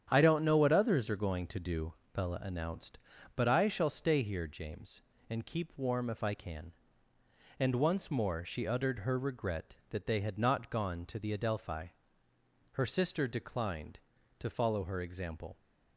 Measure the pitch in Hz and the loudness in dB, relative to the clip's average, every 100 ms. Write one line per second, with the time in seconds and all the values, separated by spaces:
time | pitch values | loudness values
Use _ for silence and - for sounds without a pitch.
0 | - 135 160 156 156 156 147 160 220 156 | 4 6 8 6 6 6 8 6 6 2
1 | 107 98 101 90 87 98 87 82 80 - | 2 0 2 0 -2 -4 -2 -2 -2 -8
2 | _ - 90 87 101 87 82 82 - - | _ -4 -4 -4 -6 -4 -4 -6 -12 -16
3 | _ - - - 117 143 208 - 156 - | _ -20 -12 -2 2 4 2 0 -2 0
4 | 165 151 107 95 80 - 78 82 - - | 2 2 2 -2 -4 -6 -10 -10 -14 -16
5 | _ _ _ 113 - 165 165 - 131 123 | _ _ _ -8 -4 -6 -6 -4 -2 0
6 | 123 110 107 104 - 78 82 - _ _ | -2 -2 -4 -4 -8 -10 -12 -18 _ _
7 | _ _ _ _ - - 131 123 151 190 | _ _ _ _ -20 -2 0 4 2 2
8 | - 135 101 82 85 - 98 123 131 120 | -2 0 0 -2 -4 -4 -2 0 0 -2
9 | 104 127 139 123 95 80 - - _ 104 | -2 0 -2 -4 -4 -4 -6 -20 _ -6
10 | - 110 104 98 120 139 117 117 98 85 | -2 -2 -2 0 0 0 -2 -2 -2 -4
11 | 87 107 107 104 113 110 - 78 85 _ | -6 -6 -4 -2 -2 -2 -4 -6 -8 _
12 | _ _ _ _ _ _ _ - 123 - | _ _ _ _ _ _ _ -4 -2 0
13 | 180 - 131 110 - 127 107 82 80 - | 0 0 -2 -2 -6 -4 -2 -4 -8 -14
14 | _ _ _ _ 117 - 117 107 87 92 | _ _ _ _ -8 0 0 0 -2 -4
15 | 87 90 87 80 82 - _ _ _ | -6 -6 -6 -8 -12 -14 _ _ _